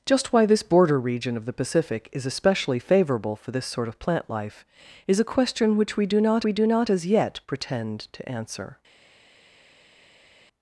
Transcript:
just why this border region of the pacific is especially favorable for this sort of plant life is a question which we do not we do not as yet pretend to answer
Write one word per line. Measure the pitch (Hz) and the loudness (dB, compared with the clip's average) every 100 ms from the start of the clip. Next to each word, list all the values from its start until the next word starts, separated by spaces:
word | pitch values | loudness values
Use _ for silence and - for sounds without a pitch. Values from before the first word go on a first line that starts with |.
just | - 269 - | 2 0 2
why | 233 | 2
this | 214 214 | 4 2
border | - 175 175 143 | 4 4 6 2
region | 123 120 123 117 | 0 -4 -4 -4
of | |
the | 113 | -6
pacific | - 127 165 156 113 - | -6 0 0 0 -8 -6
is | 139 | -8
especially | 131 - 190 190 - 123 | -6 0 2 2 -2 -4
favorable | - 190 156 120 107 | 4 4 4 0 -2
for | 107 - | -6 -6
this | 123 | -8
sort | - - 113 | -6 -6 -6
of | - | -6
plant | - 170 - | -4 -4 -2
life | 110 104 - _ _ - - - | -6 -6 -12 _ _ -20 -12 0
is | 196 | 0
a | |
question | 226 - 247 - 220 214 | 2 0 -2 0 0 2
which | 208 - | 0 -2
we | 202 | 0
do | 208 | 2
not | 220 226 | 2 2
we | 214 | 0
do | 208 220 | 0 2
not | 226 233 | 2 0
as | 190 170 | -2 0
yet | 214 113 - - | 0 0 -6 -10
pretend | 139 - 123 110 107 - | -10 -6 -6 -6 -8 -12
to | - - | -16 -10
answer | 120 110 - 95 135 _ _ _ _ _ _ _ _ _ _ _ _ _ _ _ _ _ _ | -10 -10 -12 -14 -16 _ _ _ _ _ _ _ _ _ _ _ _ _ _ _ _ _ _